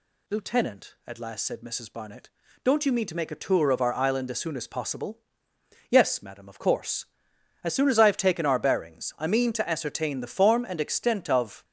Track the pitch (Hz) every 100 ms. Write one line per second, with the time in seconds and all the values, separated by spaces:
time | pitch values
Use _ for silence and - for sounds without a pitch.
0 | _ _ _ 214 - 240 156 98 - _
1 | - 113 117 110 - 117 117 - 113 117
2 | 107 110 - _ _ _ 254 294 294 240
3 | 220 165 160 - - 190 147 127 123 120
4 | 135 135 127 123 165 139 - 127 110 127
5 | 165 220 _ _ _ _ _ _ _ 247
6 | - - 98 98 98 - 196 139 - -
7 | - _ _ _ _ _ 170 - 285 220
8 | 214 - 190 175 151 127 135 117 82 -
9 | - - 160 220 240 214 180 160 151 -
10 | 156 135 120 - 202 233 240 170 147 -
11 | 240 214 170 127 113 - _